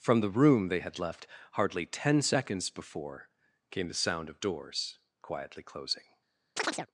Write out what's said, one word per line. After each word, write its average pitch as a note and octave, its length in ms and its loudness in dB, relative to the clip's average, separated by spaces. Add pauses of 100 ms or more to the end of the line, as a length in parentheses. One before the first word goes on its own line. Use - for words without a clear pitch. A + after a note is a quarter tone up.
From A#2 200 6
the G#2 100 0
room A#2 380 6
they F2 100 0
had E2 180 -8
left E2+ 300 -6 (240)
hardly F#2 340 0
ten D3 380 2
seconds - 480 -2
before C#2+ 580 -12 (400)
came F2 220 -4
the - 40 -12
sound E2 360 -2
of D#2+ 100 -18
doors D2+ 580 -4 (240)
quietly C#2+ 400 -10
closing. - 540 -10 (760)